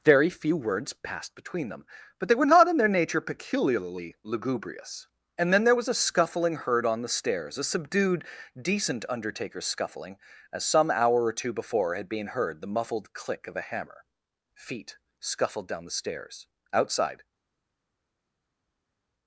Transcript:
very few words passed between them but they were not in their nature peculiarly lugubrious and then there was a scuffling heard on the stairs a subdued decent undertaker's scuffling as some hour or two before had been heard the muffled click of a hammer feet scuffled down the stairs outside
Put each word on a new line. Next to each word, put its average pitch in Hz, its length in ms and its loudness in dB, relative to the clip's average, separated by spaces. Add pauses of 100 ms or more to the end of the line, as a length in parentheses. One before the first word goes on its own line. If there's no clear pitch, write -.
very 151 280 8
few 156 260 0
words 110 360 -2
passed - 420 -12
between 147 340 -8
them 73 160 -12 (320)
but 185 100 -6
they 233 80 6
were 277 100 2
not 330 260 10
in 330 80 2
their 220 100 4
nature 170 320 2
peculiarly 95 1040 -2
lugubrious 107 840 -6 (300)
and 175 160 2
then 214 120 4
there 240 100 8
was 240 140 2
a 247 80 -2
scuffling 170 600 0
heard 120 300 0
on 113 160 0
the 120 60 -6
stairs 90 500 -4
a 139 60 -4
subdued 185 640 0 (340)
decent 170 500 -2
undertaker's 107 560 -6
scuffling 92 520 -6 (360)
as 95 120 -6
some 156 260 2
hour 120 320 2
or 113 100 0
two 120 200 -6
before 101 420 -2
had 95 140 -8
been 107 180 -6
heard 87 340 -4
the 98 60 -12
muffled 110 460 -6
click - 340 -8
of 90 80 -14
a 90 60 -4
hammer 92 420 -10 (500)
feet - 440 -12 (220)
scuffled - 480 -4
down 85 180 -8
the 85 60 -12
stairs - 560 -10 (260)
outside 95 520 0 (2000)